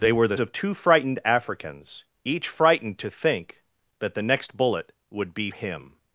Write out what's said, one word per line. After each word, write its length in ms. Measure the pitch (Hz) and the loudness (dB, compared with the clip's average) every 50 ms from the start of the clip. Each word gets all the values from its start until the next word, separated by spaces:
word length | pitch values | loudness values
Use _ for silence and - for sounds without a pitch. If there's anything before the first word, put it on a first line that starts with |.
They 100 | 110 113 | 4 2
were 160 | 117 117 117 | 4 4 2
the 120 | 107 101 98 | 2 2 -2
of 140 | 117 - - | -2 -4 -4
two 220 | - - 202 196 | -6 -4 -4 -6
frightened 440 | - - 175 165 160 127 135 131 - - | -2 4 4 4 4 4 0 -6 -2 0
Africans, 800 | 110 117 120 - - 98 - - 80 71 71 73 - - - _ _ _ _ _ | 2 2 2 0 -4 -10 -10 -10 -14 -14 -14 -18 -18 -20 -20 _ _ _ _ _
each 240 | 127 151 175 - | -4 -4 -4 -6
frightened 520 | - - - 160 160 170 - 113 110 95 - | -10 -2 4 4 4 4 4 0 -10 -8 -8
to 100 | - 104 | -10 -10
think 540 | - - - 160 127 92 85 - - _ _ _ _ _ _ _ _ _ | -8 -2 0 0 0 0 -6 -14 -20 _ _ _ _ _ _ _ _ _
that 140 | 107 101 - | -8 -6 -4
the 80 | 107 | -4
next 340 | 104 113 135 135 - - - | 0 0 0 0 -2 -12 -2
bullet 360 | 101 131 123 101 85 - - _ _ _ _ | 0 0 0 0 -2 -6 -10 _ _ _ _
would 220 | 113 104 98 90 85 | -6 -6 -6 -6 -4
be 160 | 110 104 101 | -6 -6 -6
him. 460 | - - - 98 85 78 - 69 _ _ _ _ | -8 -8 -8 -8 -8 -8 -12 -18 _ _ _ _